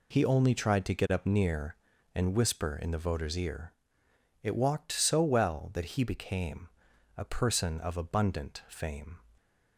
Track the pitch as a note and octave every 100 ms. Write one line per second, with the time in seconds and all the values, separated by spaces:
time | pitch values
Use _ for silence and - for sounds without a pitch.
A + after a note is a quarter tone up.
0 | _ C#3 C3+ C3 C3 A#2 G#2+ G2+ F#2+ F#2+
1 | G2 F#2 G2 G#2 F#2 D#2 D2+ - _ _
2 | _ F2 F2+ G2+ A#2 - D#2 D2 D#2 E2
3 | E2+ E2 D#2 F2 F2 - E2+ _ _ _
4 | _ _ _ _ A2 A2 C3+ D3+ - -
5 | - D3+ E3 A#2+ F#2+ D#2 - F2 E2+ -
6 | A#2 F#2 - F#2+ E2+ C#2 E2 _ _ _
7 | _ - G2+ - A#2+ - F2+ D#2+ E2+ E2+
8 | E2 G#2 G#2 D#2+ D2 - - - E2 C#2+
9 | D#2 E2+ _ _ _ _ _